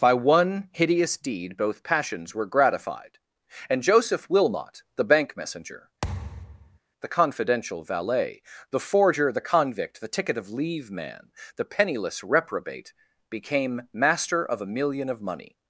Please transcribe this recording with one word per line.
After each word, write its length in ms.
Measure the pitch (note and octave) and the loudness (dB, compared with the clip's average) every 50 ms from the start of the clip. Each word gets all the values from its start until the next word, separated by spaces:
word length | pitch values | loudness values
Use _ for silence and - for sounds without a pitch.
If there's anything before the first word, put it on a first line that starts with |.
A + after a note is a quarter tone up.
By 140 | C3 B2 B2+ | 6 6 6
one 540 | B2 A#2+ C#3 D#3 E3+ F3+ F#3 G3 G3 G3 - | 6 6 6 6 6 4 2 -2 -6 -8 -10
hideous 440 | _ - E3+ D#3+ F3 E3+ F3 E3 - | _ 0 2 2 4 2 2 0 -2
deed 400 | - - C#3 A2+ F2 F2 F2+ F#2 | -6 -6 -6 -6 -4 -6 -8 -4
both 280 | F2+ G#2+ G#2+ G#2 - _ | -2 -2 -2 -2 -6 _
passions 500 | - E3 D3+ C#3+ - G#2+ F2 E2 E2+ - | -2 -2 -2 0 -4 -8 -8 -10 -8 -6
were 140 | G#2+ G#2+ | -6 -6
gratified; 720 | F#2 - C#3 C#3 B2 - F2+ - - C2+ A1 - - _ _ _ _ _ _ _ _ - - - - | 2 4 6 6 6 4 0 -6 -8 -10 -10 -14 -20 _ _ _ _ _ _ _ _ -20 -20 -4 -4
and 140 | C3 C3 B2 | -2 0 4
Joseph 480 | E3+ G#3 A3+ A3+ - G#3 - - _ | 6 6 6 4 4 -4 -4 -2 _
Wilmot, 500 | E3 G3+ F#3 C3 G2 D#2+ - - _ - _ _ _ | 2 4 4 4 2 -2 -8 -10 _ -20 _ _ _
the 80 | - A#2+ | -4 4
bank 340 | G#2 D3 D#3 C#3+ - - | 6 6 4 4 -2 -8
messenger, 540 | F#2+ D2+ - - E2+ E2 - - - _ _ _ _ - - - - - - - - - - - - - _ _ _ _ _ _ _ | -12 -12 -10 -12 -12 -14 -16 -18 -18 _ _ _ _ -8 -6 -6 -8 -8 -10 -12 -14 -16 -18 -20 -20 -20 _ _ _ _ _ _ _
the 60 | - - | -12 -4
confidential 760 | - F3 E3+ D3 B2+ - A2+ G#2+ A#2+ A#2 A2 - G2 E2+ D#2 | 2 2 2 2 2 -2 0 0 0 0 0 -8 -10 -10 -6
valet, 580 | - F#2+ E2+ F2 G#2 B2 B2 F#2 A1+ G1+ _ _ - - - - _ | -6 -4 -4 -2 0 0 0 0 -2 -6 _ _ -20 -20 -20 -12 _
the 100 | - C3 | -4 -4
forger, 500 | - - - G3+ G3+ F#3 D3+ C#3+ D3 C3+ | -2 2 4 4 6 4 4 4 0 0
the 140 | A2 B2 - | 0 -2 -2
convict, 560 | - - E3 D3 C3+ A2+ F#2+ E2+ - _ - | 2 2 4 4 2 -2 -6 -6 -8 _ -14
the 80 | A2+ G#2+ | -10 -6
ticket 300 | - - F#3+ - - A#2 | -6 -4 -2 -2 -4 -4
of 120 | F#2+ G2 | -6 -8
leave 400 | G#2+ B2+ D3+ E3 E3+ D#3 B2+ G#2 | -6 -6 -4 -4 -4 -8 -8 -10
man, 420 | G2 F2 D#2 C2+ G#1 G1+ G1+ _ _ - - - _ - | -10 -10 -10 -10 -12 -16 -20 _ _ -20 -20 -18 _ -8
the 80 | A#2+ | -8
penniless 580 | _ - - G#3 F#3+ C#3+ A2+ F#2+ E2 - - - | _ 0 0 0 0 0 -4 -4 -6 -6 -8 -2
reprobate, 680 | F#2 C3 D#3+ D#3 - G#2 F2 - D2+ C2+ B1+ - - _ _ _ _ _ _ _ _ | 2 2 2 2 0 -6 -6 -6 -6 -12 -12 -14 -18 _ _ _ _ _ _ _ _
became 640 | A2 G#2+ - - D3 C#3 C3+ B2+ B2 B2 B2 _ | -12 -12 -6 -2 -2 -2 -2 -2 -6 -8 -10 _
master 540 | - G#2 C3+ D3+ E3+ E3 - - F3 E3+ E3+ | -4 0 0 0 2 0 -2 -2 -2 -2 -2
of 160 | - A#2+ G2+ | -2 -4 -6
a 100 | G2+ F#2+ | -4 -6
million 380 | G#2+ B2+ C#3+ D3 C3+ C#3 C3+ C3 | -4 -2 -2 -2 -2 -4 -4 -6
of 100 | B2 A2+ | -6 -6
money. 380 | G2+ F#2+ F2 D2 G1+ - _ _ _ | -6 -8 -8 -8 -12 -20 _ _ _